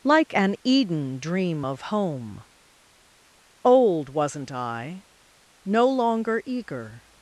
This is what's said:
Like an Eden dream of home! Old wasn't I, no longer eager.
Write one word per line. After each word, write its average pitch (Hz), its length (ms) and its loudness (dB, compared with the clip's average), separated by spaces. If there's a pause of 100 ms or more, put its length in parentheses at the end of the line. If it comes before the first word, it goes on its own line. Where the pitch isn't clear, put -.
Like 311 320 4
an 196 300 2
Eden 170 560 0
dream 165 460 -4
of 131 180 -6
home! 131 640 -6 (1200)
Old 208 460 4
wasn't 143 420 -4
I, 123 540 -8 (600)
no 226 240 2
longer 226 560 -2
eager. 123 580 -10 (180)